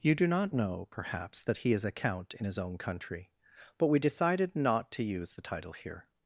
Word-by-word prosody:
You 155 0 +6
do 175 - +5
not 175 -1 +2
know, 100 -8 -1
perhaps, - - -6
that - - 0
he 120 - +3
is 105 - +2
a 105 - -1
count 90 +1 -3
in 110 - -6
his 100 0 -1
own 90 -2 -5
country, 90 -1 -7 0.5
but 165 - +6
we 150 -1 +7
decided 175 +5 +3
not 120 -6 +2
to 120 - -2
use 90 -5 -4
the - - -15
title - - -7
here." - - -12
115 Hz, 220 wpm, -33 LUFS, 95-155 Hz, 0.5 s, we